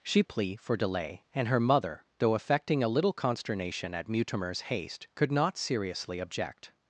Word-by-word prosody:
She 205 - +5
plea 100 - -3
for 115 +2 -1
delay, 95 -2 -3
and 130 -4 -1
her 125 -2 +5
mother, 135 +4 +3
though 115 -2 +4
affecting 145 +4 +2
a 115 - +4
little 155 - +3
consternation 95 -8 -2
at 85 +3 -5
Mutimer's 110 -5 -2
haste, - - -6
could 150 -1 +2
not 155 +6 +3
seriously 95 -6 -2
object. 90 - -6
115 Hz, 165 wpm, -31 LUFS, 95-140 Hz, -, She